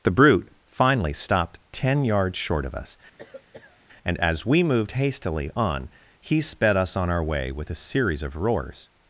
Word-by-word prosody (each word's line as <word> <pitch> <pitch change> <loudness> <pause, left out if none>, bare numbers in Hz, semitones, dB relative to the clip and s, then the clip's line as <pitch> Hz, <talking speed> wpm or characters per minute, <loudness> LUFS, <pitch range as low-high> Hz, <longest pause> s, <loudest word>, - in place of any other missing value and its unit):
The - - +3
brute - - +6 0.2
finally 130 - +2
stopped 85 +1 0
ten 135 +2 +1
yards 100 -6 0
short 75 -5 -1
of 70 - -9
us, - - -9 1.1
and 85 0 -2
as 80 +1 0
we 160 +8 +5
moved 115 -10 0
hastily 130 - -2
on 65 -1 -2 0.3
he 155 0 0
sped 110 -9 +3
us 95 -2 +1
on 90 -2 -1
our 85 -1 -1
way 70 -4 -3
with 75 +2 -10
a 85 - -7
series 80 - +1
of 75 -2 -8
roars. 95 - -3
90 Hz, 170 wpm, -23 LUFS, 80-125 Hz, 1.1 s, brute